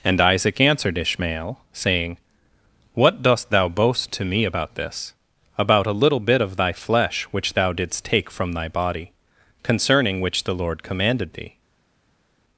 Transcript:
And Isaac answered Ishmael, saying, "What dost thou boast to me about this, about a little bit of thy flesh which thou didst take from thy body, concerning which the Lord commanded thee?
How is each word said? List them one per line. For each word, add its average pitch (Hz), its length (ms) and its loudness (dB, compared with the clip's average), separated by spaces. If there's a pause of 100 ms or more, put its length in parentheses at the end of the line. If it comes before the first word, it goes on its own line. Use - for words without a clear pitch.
And 92 160 2
Isaac 95 400 4
answered 131 380 2
Ishmael, 82 640 -4 (140)
saying, 87 440 -2 (800)
"What 147 260 4
dost 127 300 2
thou 95 180 4
boast 107 440 0
to 98 120 -6
me 107 200 0
about 85 300 -4
this, - 380 -8 (440)
about 104 280 4
a 107 60 0
little 131 280 2
bit 120 220 2
of 95 160 -2
thy 92 160 0
flesh - 520 -2
which - 280 -6
thou 95 180 2
didst 87 320 -6
take - 280 -2
from 90 220 -4
thy 82 140 -4
body, 87 440 -4 (520)
concerning 113 560 2
which 90 240 -2
the 95 120 -2
Lord 85 280 -4
commanded 98 500 -2
thee? - 220 -16 (1040)